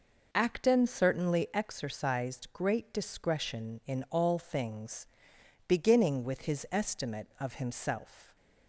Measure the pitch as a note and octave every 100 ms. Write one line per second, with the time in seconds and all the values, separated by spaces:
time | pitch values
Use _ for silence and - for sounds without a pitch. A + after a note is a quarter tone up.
0 | _ _ _ G3 A#3 - B3+ B3+ A#3+ -
1 | F#3 - F3+ E3+ - G3+ G#3+ - C#3+ -
2 | C#3 B2+ B2 B2+ - - F#3 A3+ A3 G#3+
3 | - - E3+ D#3 - A2+ A2+ A2+ - C3
4 | C3 E3+ E3+ F3 - D3 A#2 G#2+ A2 -
5 | - _ - - - _ - F3+ G#3+ A#3+
6 | F3+ C3+ A#2+ C3+ - C#3+ - G3 G#3+ -
7 | B2 G#2+ - _ C3+ - B2 - - A#2+
8 | - - - _ _ _